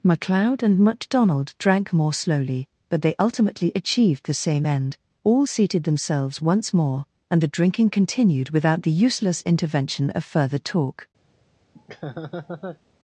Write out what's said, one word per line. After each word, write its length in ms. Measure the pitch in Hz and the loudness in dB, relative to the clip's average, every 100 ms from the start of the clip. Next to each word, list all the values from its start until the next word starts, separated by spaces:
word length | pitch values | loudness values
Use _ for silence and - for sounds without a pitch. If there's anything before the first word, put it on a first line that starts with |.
MacLeod 600 | 185 165 - 190 220 262 | 2 2 0 0 2 0
and 160 | 220 190 | 2 4
MacDonald 720 | 202 233 - 262 214 139 139 - | 4 2 -2 2 2 2 -2 -2
drank 340 | 196 190 196 | 0 2 2
more 200 | 165 156 | 0 0
slowly, 540 | 147 - 147 131 131 135 _ _ | -2 -2 -2 -2 -4 -8 _ _
but 140 | 160 | -2
they 100 | 160 - | 0 0
ultimately 520 | 214 - 208 - 170 | -2 2 0 0 -2
achieved 500 | 190 - - 220 139 | -2 -4 2 2 2
the 80 | - | -4
same 320 | 147 - 147 | -4 -2 0
end. 320 | 151 139 135 - _ _ | 0 -2 -4 -8 _ _
all 220 | 214 247 | 0 2
seated 400 | 277 - 196 180 | 0 0 0 0
themselves 580 | 151 151 - 147 135 143 | 0 -2 -2 -2 -2 -2
once 320 | 156 196 - | 0 0 0
more, 320 | 180 147 131 143 _ _ | 0 0 -4 -8 _ _
and 120 | 170 | 0
the 80 | 151 | 0
drinking 420 | - 180 180 220 | 0 0 2 0
continued 600 | 202 185 - 220 135 131 | 2 0 2 2 2 0
without 320 | 151 160 165 | 0 2 0
the 80 | 165 | 0
useless 500 | 160 247 - 196 170 | 2 2 0 -2 -2
intervention 720 | 175 170 160 147 135 - 139 | 0 0 0 -2 -2 -2 -2
of 120 | - | -2
further 360 | - 165 135 139 | -2 -2 0 -2
talk. 480 | - 185 131 - - _ _ _ _ _ _ - - - 151 127 156 180 147 170 190 156 _ _ _ | -4 -2 -4 -6 -20 _ _ _ _ _ _ -20 -20 -14 -12 -10 -12 -12 -12 -14 -14 -16 _ _ _